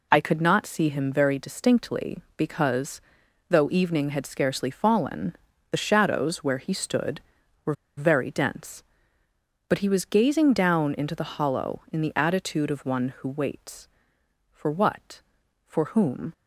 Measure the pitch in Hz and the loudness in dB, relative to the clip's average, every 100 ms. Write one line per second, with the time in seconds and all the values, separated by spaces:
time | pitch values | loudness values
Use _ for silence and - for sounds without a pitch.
0 | _ 151 - 160 165 202 - - 156 139 | _ 2 4 2 4 2 0 -2 -2 0
1 | 135 143 143 139 - - 247 240 - - | -2 2 2 0 -6 0 2 2 2 -6
2 | - - _ - 156 - 143 127 143 - | -6 -10 _ -6 -4 0 0 0 -4 -12
3 | _ _ _ _ _ 170 147 185 180 160 | _ _ _ _ _ 4 4 2 0 0
4 | 143 143 - - 135 - 131 - 214 220 | -2 -4 -6 -2 -2 0 -6 0 2 2
5 | 139 - 131 - _ _ _ 151 - 208 | 0 -4 -8 -8 _ _ _ -6 2 4
6 | 190 64 151 175 143 135 - 190 - - | 4 0 -2 -2 -2 -2 -4 -6 -2 -4
7 | - 151 _ _ _ _ - 147 _ - | -4 -8 _ _ _ _ -6 -6 _ -2
8 | 151 143 123 160 135 - - - _ _ | 2 2 0 -2 -2 -4 -16 -20 _ _
9 | _ _ _ _ _ _ _ 175 202 196 | _ _ _ _ _ _ _ -2 0 -2
10 | - 208 254 302 302 208 185 170 147 - | 2 2 4 4 4 4 4 2 0 -2
11 | 147 165 156 - 147 127 - - _ 160 | -6 -6 -8 -2 -2 0 -4 -8 _ -4
12 | 156 - 156 185 - 160 147 139 135 131 | -2 0 0 0 -2 -4 -2 -4 -4 -2
13 | 127 - 135 143 139 - - - - _ | -2 -4 -8 -4 -6 -6 -18 -20 -20 _
14 | _ _ _ _ _ _ 151 160 202 - | _ _ _ _ _ _ -4 0 0 0
15 | _ - _ _ _ _ _ - 156 226 | _ -20 _ _ _ _ _ -4 0 2
16 | 165 - 160 - | 0 -2 -10 -12